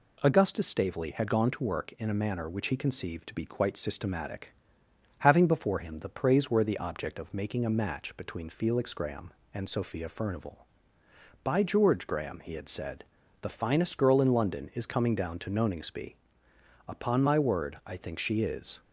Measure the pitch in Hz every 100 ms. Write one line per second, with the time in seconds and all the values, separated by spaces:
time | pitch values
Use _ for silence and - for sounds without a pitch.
0 | _ _ 147 190 196 - 101 - 98 85
1 | 80 - 107 110 117 - 117 80 - -
2 | 110 104 107 90 80 92 - 131 143 -
3 | 90 82 - - 78 - 101 - - -
4 | 101 82 78 - - _ _ _ _ _
5 | _ _ 143 156 175 160 107 92 82 78
6 | - - 131 135 139 113 107 101 87 -
7 | 78 - 80 101 104 123 113 110 101 69
8 | - - - 90 80 - 113 120 120 -
9 | 76 71 85 _ _ 104 95 104 92 80
10 | 82 - 107 85 80 - _ _ _ _
11 | _ - - - - 165 202 208 202 101
12 | - 76 73 - - 78 69 - 71 67
13 | - _ _ _ 98 - 113 147 175 -
14 | 131 135 135 120 101 78 76 - - 127
15 | 120 104 87 87 - 104 113 82 - -
16 | - _ _ _ _ _ _ _ - -
17 | 123 123 139 151 135 90 73 76 - 95
18 | - 82 - 110 95 71 - - _